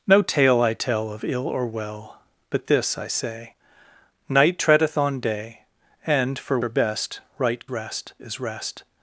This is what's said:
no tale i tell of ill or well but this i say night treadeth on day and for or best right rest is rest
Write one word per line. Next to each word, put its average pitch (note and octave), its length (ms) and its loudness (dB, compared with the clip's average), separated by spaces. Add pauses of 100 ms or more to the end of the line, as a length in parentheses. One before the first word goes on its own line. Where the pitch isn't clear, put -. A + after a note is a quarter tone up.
no G3+ 160 6
tale C3 380 4
i A2+ 120 2
tell A2 400 -2
of G#2+ 100 -8
ill C3 240 -2
or B2+ 200 -2
well G#2+ 540 -8 (280)
but - 160 -2
this C3+ 320 0
i G2 80 -8
say A2+ 480 -8 (720)
night D3 300 4
treadeth D#3 400 4
on C#3+ 220 0
day A2+ 400 -4 (480)
and C3+ 320 0
for C3 240 -2
or A#2 60 -4
best A2+ 500 -2 (180)
right A#2+ 320 0
rest A2 480 -8
is - 220 -12
rest A2 440 -8 (200)